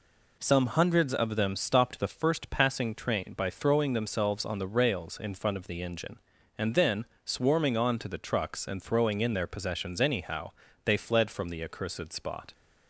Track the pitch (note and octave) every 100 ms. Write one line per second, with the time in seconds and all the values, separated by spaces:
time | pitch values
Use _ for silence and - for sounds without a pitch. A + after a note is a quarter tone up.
0 | _ _ _ _ - C3+ B2 D3 F3 E3+
1 | C#3+ C3 A2+ A2 G2 F#2+ - C3 B2+ -
2 | G2 - D#3+ D#3+ - - C3+ - A#2 A2
3 | - G#2+ F#2 G2+ F#2+ - D3 D3 D3 A#2
4 | G#2+ - G#2 G#2 G#2+ G#2 F#2+ A2 B2 F#2+
5 | E2+ - G#2+ F#2+ G#2+ G2 F2+ F2 F2+ F2
6 | - - _ _ _ - G#2+ C3+ D#3 G2+
7 | - _ - - B2+ D#3+ D3 A2+ B2 A#2
8 | G2 F2+ - G#2+ D#2+ - - F#2+ - A#2
9 | A2+ G#2 A#2+ G2+ E2+ - F#2 F2 F#2 F2+
10 | C#3 A2+ - D#2 E2 _ - _ - G#2
11 | - A2+ A2+ - F2 E2 D#2+ - F2+ -
12 | E2 - E2 E2 - - _ _